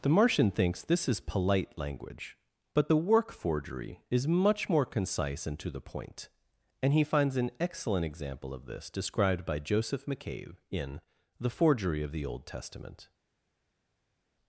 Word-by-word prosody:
The 140 - +1
Martian 200 - +6
thinks 90 -1 +1
this 170 +1 +1
is 125 -5 +2
polite 95 -1 0
language, 70 -4 -8 0.3
but 150 -1 +3
the 160 - +6
work 225 +8 +4
forgery 75 -7 -5
is 125 +4 +2
much 205 +5 +4
more 155 -6 +4
concise 90 - -2
and 75 -2 -5
to - - -5
the - - -8
point, - - -11 0.5
and 135 +2 +3
he 155 0 +6
finds 145 -2 +2
an 125 -1 +1
excellent 110 - -1
example 70 -4 -7
of 65 +1 -12
this - - -10
described 95 -2 0
by 75 -2 -2
Joseph 110 - -1
McCabe 140 -3 -7 0.2
in 70 +2 -5 0.4
"The 125 0 0
Forgery 110 - +3
of 75 0 -5
the 75 -3 -4
Old 60 -1 -7
Testament." - - -12
105 Hz, 155 wpm, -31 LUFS, -, 0.5 s, Martian